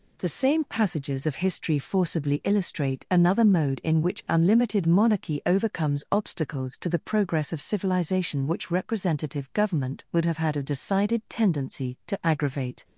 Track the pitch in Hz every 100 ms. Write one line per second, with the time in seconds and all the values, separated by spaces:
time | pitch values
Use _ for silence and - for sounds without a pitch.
0 | _ _ 175 - 262 320 302 - 208 151
1 | 139 135 151 - 185 - - 147 - 196
2 | 175 165 143 147 202 208 180 - 139 135
3 | - 180 175 202 220 180 147 135 - 160
4 | 170 - - 165 170 226 240 208 165 175
5 | 220 208 - 147 - 190 220 - 151 143
6 | - 202 - - 151 139 131 - 170 156
7 | - 214 196 160 151 147 - 202 190 185
8 | 165 185 180 139 135 170 - 175 - 214
9 | 180 151 147 143 135 - 208 151 131 151
10 | - 170 165 156 156 147 139 143 - 190
11 | 202 233 _ - 214 147 135 - 127 127
12 | - 202 170 151 143 139 127 - -